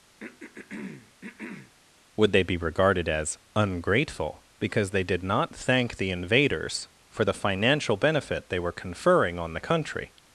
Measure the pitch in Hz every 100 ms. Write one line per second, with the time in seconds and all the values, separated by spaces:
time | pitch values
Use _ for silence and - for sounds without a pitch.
0 | _ _ - - - - - - - 143
1 | 113 _ 226 - 320 151 131 _ _ _
2 | _ - 107 95 90 87 85 82 95 92
3 | 82 78 76 - _ 107 104 87 85 107
4 | 156 - 80 - _ _ 107 120 98 98
5 | 90 90 95 110 165 - - 127 120 -
6 | 95 90 90 120 143 87 - - - _
7 | _ - 101 - 104 95 113 147 - 101
8 | 143 156 - 82 - 92 87 - 92 85
9 | 175 180 98 87 85 80 - 165 147 -
10 | - _ _